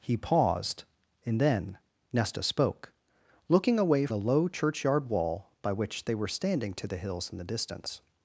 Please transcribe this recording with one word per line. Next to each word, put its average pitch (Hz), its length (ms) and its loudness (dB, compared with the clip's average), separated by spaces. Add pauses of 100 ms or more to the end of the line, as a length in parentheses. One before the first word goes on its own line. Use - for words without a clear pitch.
He 120 160 0
paused, 98 640 0 (420)
and 113 140 0
then 110 380 2 (340)
Nesta 107 320 0
spoke, - 480 0 (560)
looking 190 320 4
away 147 280 4
the 110 120 -2
low 135 280 2
churchyard 147 640 0
wall 85 400 -2 (140)
by 104 100 0
which 101 320 -4
they 117 100 0
were 104 140 -2
standing 131 460 -2
to - 120 -8
the 90 120 -6
hills 90 340 -6
in 92 60 -10
the 87 60 -8
distance. - 580 -8 (220)